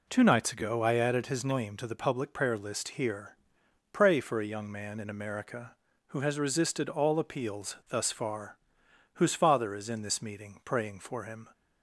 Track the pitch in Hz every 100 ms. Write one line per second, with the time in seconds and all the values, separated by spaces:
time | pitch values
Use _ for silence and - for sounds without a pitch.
0 | _ - 233 120 - 113 107 117 113 120
1 | 120 123 117 131 135 135 104 104 117 113
2 | 147 123 143 - 135 110 104 104 - -
3 | 123 101 104 - _ _ _ _ _ -
4 | 202 151 - 113 104 107 104 101 104 107
5 | 104 104 104 104 - 120 120 _ _ _
6 | _ 147 143 147 143 160 165 - 143 147
7 | 151 156 151 143 113 101 98 - _ 123
8 | - - 113 107 104 - _ _ _ _
9 | _ - 170 - 170 135 110 101 104 113
10 | 104 - 113 101 104 95 - 131 107 98
11 | - 123 104 113 113 _ _ _